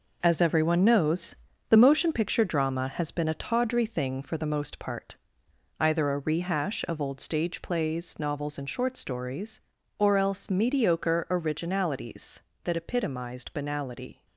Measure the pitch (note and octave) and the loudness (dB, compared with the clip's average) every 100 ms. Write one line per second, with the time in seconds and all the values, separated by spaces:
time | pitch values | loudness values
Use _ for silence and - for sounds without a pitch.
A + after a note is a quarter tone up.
0 | _ _ F3 E3 E3+ D#3+ D#3+ F3 G3+ A#3 | _ _ 0 4 4 4 4 4 6 6
1 | D3+ F3 - - - _ _ G#3+ B3+ D4+ | 4 0 -4 -12 -20 _ _ 8 8 6
2 | E4+ D4+ G#3 - G3+ D3+ C3+ C3 C3 - | 2 0 0 0 0 2 0 -2 -4 -2
3 | D#3+ - D#3+ D#3 - A#3 A#3+ A#3+ A3+ - | -2 0 -2 -2 -2 0 2 0 0 -2
4 | C3+ C3 - D#3 D3+ D3+ D3 - - A#2+ | -2 -4 -4 -4 -2 -2 -4 -8 -8 -8
5 | - - _ _ _ _ _ _ D#3 D#3 | -10 -20 _ _ _ _ _ _ 0 2
6 | D3 C#3 C#3 D#3+ F3+ D#3 D3 - - D3+ | 0 0 0 -2 0 -2 -2 -4 -6 -4
7 | C#3 C3+ - D#3 E3+ - - E3+ D#3 D#3+ | -4 -6 -4 -2 -2 -6 -4 -2 0 -2
8 | E3+ - D3+ C#3+ D3 - C#3 - B3+ B3+ | -6 -6 -4 -2 -4 -6 -8 -4 -4 -4
9 | - B2 B2 C#3 A3 - _ _ _ - | -6 -4 -4 -6 -8 -12 _ _ _ 0
10 | G#3 G3+ G3 G3 - F#3 A#3 C4+ G#3 E3 | 2 4 2 -2 -2 2 2 4 2 2
11 | E3+ E3+ - F3+ D#3 D3+ E3+ G3 F3 C3+ | 2 0 0 -2 0 -2 -2 -2 0 -2
12 | A#2+ - - - _ _ - E3+ - B3 | -6 -10 -14 -16 _ _ -4 -4 -2 -2
13 | F#3+ B2+ B2 B2 - D3+ C#3+ D3 C3+ A#2+ | -2 -4 -6 -8 -8 -6 -4 -4 -4 -8
14 | B2+ - _ | -12 -14 _